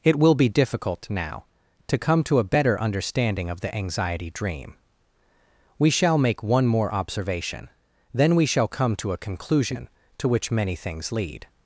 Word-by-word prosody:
It 160 -2 +5
will 160 +1 +7
be 130 -3 +4
difficult 115 -7 -1
now 90 -7 -6 0.4
to - - +1
come 160 0 +2
to 145 -4 +3
a - - +3
better 120 +1 +2
understanding 105 -2 -1
of 85 +1 -8
the - - -5
anxiety 85 -3 -4
dream. 85 -6 -7 1.0
We 150 +2 +5
shall 165 0 +4
make 125 -6 +2
one 125 +4 +3
more 110 -3 +1
observation, 95 -2 -4 0.4
then 150 +6 +4
we 165 -2 +5
shall 115 -4 +2
come 125 -2 -1
to 100 - -4
a 90 - -4
conclusion 120 - -2 0.3
to - - -1
which 120 -2 0
many 105 -6 -1
things 80 -1 -7
lead. 105 -9 -6
110 Hz, 170 wpm, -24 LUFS, 95-135 Hz, 1.0 s, will